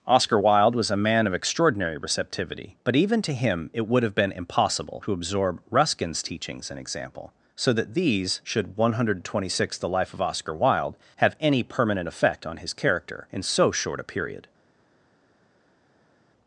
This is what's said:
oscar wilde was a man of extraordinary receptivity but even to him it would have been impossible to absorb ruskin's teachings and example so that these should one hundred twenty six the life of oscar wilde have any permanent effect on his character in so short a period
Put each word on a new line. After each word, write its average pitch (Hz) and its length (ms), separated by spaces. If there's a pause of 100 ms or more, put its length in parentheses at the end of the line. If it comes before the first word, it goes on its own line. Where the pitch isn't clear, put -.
oscar 120 320
wilde 104 360
was 113 140
a 101 80
man 110 300
of 92 80
extraordinary 98 600
receptivity - 840
but 120 120
even 202 260
to 151 140
him 95 360
it 113 160
would 120 140
have 110 140
been 98 160
impossible 87 760
to 110 60
absorb 90 580
ruskin's 117 540
teachings 71 480
and 69 80
example - 540 (220)
so - 180
that 110 200
these 113 480
should 95 360
one 113 160
hundred 110 320
twenty 95 340
six 101 180
the 90 120
life 92 240
of 92 80
oscar 82 340
wilde 85 400 (220)
have 104 240
any 143 220
permanent 101 440
effect - 380
on 82 120
his - 140
character - 640
in - 80
so 156 300
short 71 280
a - 40
period 64 440 (2000)